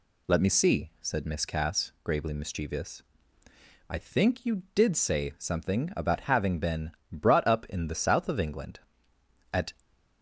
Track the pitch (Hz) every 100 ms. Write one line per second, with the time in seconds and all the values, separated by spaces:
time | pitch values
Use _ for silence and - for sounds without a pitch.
0 | _ _ - 87 95 - 185 104 80 _
1 | - 78 76 76 - 80 76 - - _
2 | - 76 78 73 73 - 71 69 - -
3 | _ _ _ _ - _ - - _ 165
4 | - - 208 254 240 208 - - 226 160
5 | - 76 71 - - 82 85 101 165 -
6 | 82 85 - 127 95 85 85 80 78 _
7 | _ - 110 156 - 113 - 90 80 78
8 | - 123 180 135 80 73 - - _ _
9 | _ _ _ _ _ 92 85 - _ _
10 | _ _